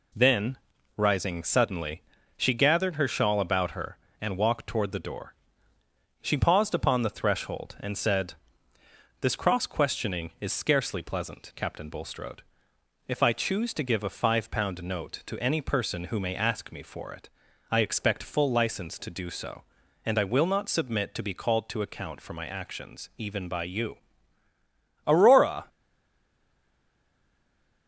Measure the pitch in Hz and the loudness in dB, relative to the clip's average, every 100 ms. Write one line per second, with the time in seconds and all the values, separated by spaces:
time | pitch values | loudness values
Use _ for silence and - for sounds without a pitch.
0 | _ - 127 113 110 131 _ _ _ - | _ 4 4 4 -2 -6 _ _ _ 2
1 | 104 98 95 85 - 123 117 90 78 78 | 4 4 0 -4 0 2 2 0 -4 -8
2 | _ _ _ - - 117 139 170 185 147 | _ _ _ -2 0 4 4 4 0 -2
3 | 135 - 107 104 87 95 90 92 80 - | -2 2 2 2 2 2 0 -2 -8 -10
4 | _ _ 107 92 110 117 - 113 101 98 | _ _ -4 2 2 2 -2 -2 0 -2
5 | 82 62 - _ _ _ _ _ _ _ | -6 -8 -10 _ _ _ _ _ _ _
6 | _ _ - 143 170 190 214 160 151 127 | _ _ -2 2 6 4 4 2 2 2
7 | 113 - 107 98 - - - - 101 101 | 0 0 0 0 -2 -6 -8 -10 -8 -2
8 | 110 98 92 - _ _ _ _ _ - | 0 2 0 -10 _ _ _ _ _ -20
9 | _ _ 127 - - 247 - - 139 - | _ _ -2 2 2 2 -2 0 0 0
10 | 107 90 82 _ 98 - - 143 - 92 | -2 -4 -6 _ -6 -4 2 2 0 -6
11 | - 90 85 80 - - 90 - 76 78 | -4 -6 -6 -10 -18 -6 -6 -6 -10 -8
12 | 78 - - - _ _ _ _ _ _ | -10 -10 -10 -12 _ _ _ _ _ _
13 | - 127 123 113 - 190 233 - 123 110 | -8 2 2 2 -2 -2 -2 -4 0 0
14 | 101 - 117 117 - - 101 87 87 90 | 0 0 2 2 0 -2 -2 -4 -4 -6
15 | 80 - - 117 123 156 - 135 113 87 | -6 -12 -10 -4 0 0 0 -2 -2 -6
16 | 87 110 92 92 113 113 - 78 - - | -4 -2 -2 0 -2 -2 -10 -14 -12 -10
17 | - - - _ _ _ _ 117 110 - | -10 -12 -18 _ _ _ _ 0 0 0
18 | 117 104 - - 143 117 117 - 85 - | 0 0 -4 0 2 2 0 -4 -8 -8
19 | - 85 90 - - - _ _ _ _ | -10 -8 -8 -8 -10 -12 _ _ _ _
20 | - 107 98 123 175 196 - - 131 110 | -2 0 2 2 2 0 -2 -4 -2 -2
21 | 98 - 104 92 - 113 - 113 101 - | -2 -6 -6 -4 0 0 0 -6 -6 -6
22 | 90 76 - 82 82 95 90 - 50 - | -10 -10 -10 -8 -8 -8 -10 -12 -12 -14
23 | - - 107 101 90 87 87 95 113 - | -16 -8 -6 -4 -4 -4 -4 -4 -6 -8
24 | _ _ _ _ _ _ _ _ _ _ | _ _ _ _ _ _ _ _ _ _
25 | - 160 214 262 113 71 - _ _ _ | 2 8 10 10 8 0 -10 _ _ _
26 | _ _ _ _ _ _ _ _ _ _ | _ _ _ _ _ _ _ _ _ _
27 | _ _ _ _ _ _ _ _ | _ _ _ _ _ _ _ _